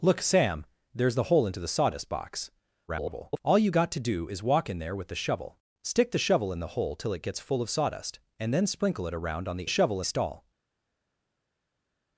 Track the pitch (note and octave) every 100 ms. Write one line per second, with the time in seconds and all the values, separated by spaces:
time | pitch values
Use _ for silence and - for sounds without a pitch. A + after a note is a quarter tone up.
0 | E3+ F3+ - F#3 A#2+ D#2 - _ _ A2+
1 | B2+ A#2+ - E3 G#2+ F#2 E2+ - C3+ D2
2 | - E2 G1+ - - _ _ _ - D#2
3 | D2 - - - C3+ G3+ G#3+ E3 E3+ -
4 | A#2 F2+ E2 F#2+ A2 D3+ - F2+ D#2+ G2
5 | F#2 G#2 - G#2 C#2+ _ _ _ - -
6 | A#3+ E3+ - F3 G2 E2+ E2 - F2 D2
7 | A#2 F2+ G2+ - - C3 A#2 - C#3+ G2
8 | - - _ _ A2 C#3+ G3 - G3+ E3+
9 | E2+ E2 E2 D#2+ F#2 F2+ E2+ - D#3+ F#2+
10 | F2 C#3 F2+ - _ _ _ _ _ _
11 | _ _ _ _ _ _ _ _ _ _
12 | _